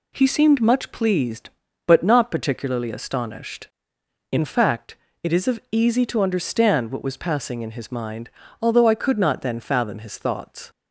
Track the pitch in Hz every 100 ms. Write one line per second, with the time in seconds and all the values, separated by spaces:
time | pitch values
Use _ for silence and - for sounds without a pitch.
0 | _ - 269 - 302 277 220 262 - -
1 | 226 185 120 113 - _ _ _ - 170
2 | 185 247 - 156 - 127 131 123 120 113
3 | - 131 113 107 - - - _ _ _
4 | _ _ _ - 151 - 185 117 - -
5 | _ _ - 175 226 233 _ 226 233 233
6 | 247 226 190 180 - - 226 151 113 127
7 | 135 - 175 147 - 120 113 110 110 120
8 | 110 110 117 _ - _ 233 233 233 220
9 | - 214 170 - 131 117 - 131 110 104
10 | 107 - 131 110 - - - _ _